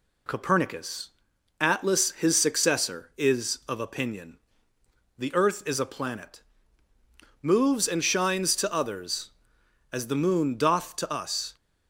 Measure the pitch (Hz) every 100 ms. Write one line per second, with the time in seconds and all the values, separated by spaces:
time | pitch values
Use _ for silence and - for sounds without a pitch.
0 | _ _ - 123 - 190 123 82 - -
1 | - _ _ _ _ _ 156 196 190 185
2 | - - 165 160 151 - 165 147 - 85
3 | - - 135 127 113 - - 117 113 -
4 | 127 101 82 80 _ _ _ _ _ _
5 | _ - 131 175 202 196 156 131 127 -
6 | 131 113 87 - _ _ _ _ _ _
7 | _ - - _ 147 208 269 262 - 170
8 | - 185 185 190 180 - 160 165 120 98
9 | 87 - - _ _ _ _ _ _ 127
10 | 117 143 170 180 147 117 151 175 - -
11 | 165 143 90 - - - _ _